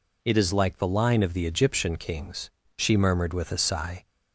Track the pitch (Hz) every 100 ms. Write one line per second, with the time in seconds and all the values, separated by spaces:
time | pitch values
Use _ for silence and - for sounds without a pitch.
0 | _ _ 120 110 95 101 95 - 92 98
1 | 120 117 92 87 82 82 135 - 90 82
2 | - 80 85 - - _ _ - - 107
3 | 95 87 87 87 85 95 - 82 85 90
4 | _ _ _